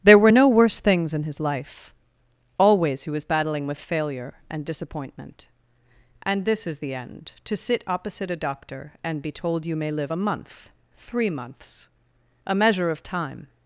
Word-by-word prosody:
There 210 +1 +13
were 220 +2 +8
no 260 +5 +8
worse 230 -3 +6
things 170 -6 +2
in 150 0 -2
his 155 0 -7
life. 145 -4 -5 0.7
Always 175 -9 +4
he 160 - -8
was 150 0 -2
battling 155 -2 -1
with 145 0 -5
failure 145 -7 -5
and 155 -2 -7
disappointment. 150 -2 -7 0.7
And 195 -1 -1
this 220 -2 0
is 160 -4 -5
the 145 -3 -7
end, 130 +5 -11
to 210 -2 -3
sit 240 +6 0
opposite 185 +1 -3
a 175 - -3
doctor, 140 0 -8
and 160 -3 -4
be 155 - -6
told 165 +1 -4
you 165 -1 -3
may 155 -1 -3
live 150 +1 -4
a 165 - -2
month, 205 +3 -5 0.3
three 235 -4 -3
months, 135 -3 -10 0.6
a 195 - -1
measure 195 -4 +3
of 160 0 -6
time. 165 -4 -7
160 Hz, 175 wpm, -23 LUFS, 150-195 Hz, 0.7 s, There